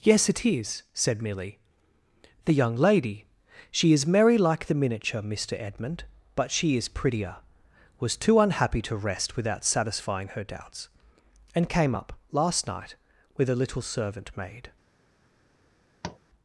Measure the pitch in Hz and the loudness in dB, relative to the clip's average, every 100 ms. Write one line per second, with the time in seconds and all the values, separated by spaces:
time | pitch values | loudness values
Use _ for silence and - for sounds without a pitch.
0 | 220 214 - - 240 143 107 - _ - | 6 4 4 0 0 0 -4 -10 _ -4
1 | - 110 110 98 92 - _ _ _ _ | -2 -2 -4 -6 -8 -14 _ _ _ _
2 | _ _ - _ - 143 120 117 180 208 | _ _ -20 _ 2 4 4 4 4 4
3 | 117 101 _ _ _ - - - 170 151 | 2 -10 _ _ _ -20 -8 2 4 4
4 | 143 190 226 233 170 160 - 147 135 110 | 4 6 6 6 4 0 -2 0 0 -2
5 | - 113 104 104 - - 104 - 120 170 | -4 -6 -6 -6 -6 -6 -8 -8 -8 -8
6 | - - _ - 127 - 165 127 - - | -12 -20 _ -4 -2 0 2 0 -2 -2
7 | 143 117 92 - _ _ _ _ - _ | -2 -2 -6 -10 _ _ _ _ -20 _
8 | 120 - - 220 208 160 120 120 - 110 | -4 0 4 6 6 2 0 0 -4 -4
9 | 104 92 - - 110 101 - 127 113 - | -4 -4 -4 -4 -4 -2 -2 0 -2 -4
10 | - 98 98 - 101 - - - - _ | -4 -6 -6 -10 -10 -12 -14 -18 -18 _
11 | _ _ _ _ - 175 175 175 147 117 | _ _ _ _ -6 -2 0 2 2 0
12 | - - _ 143 175 - - 92 - - | -8 -18 _ -2 0 -2 -6 -10 -12 -20
13 | _ _ _ - 127 123 131 131 - - | _ _ _ -4 -2 0 -2 -4 -6 -6
14 | 104 101 - - 95 117 - _ _ _ | -6 -8 -12 -12 -12 -12 -20 _ _ _
15 | _ _ _ _ _ _ _ _ _ _ | _ _ _ _ _ _ _ _ _ _
16 | - - _ _ | -16 -16 _ _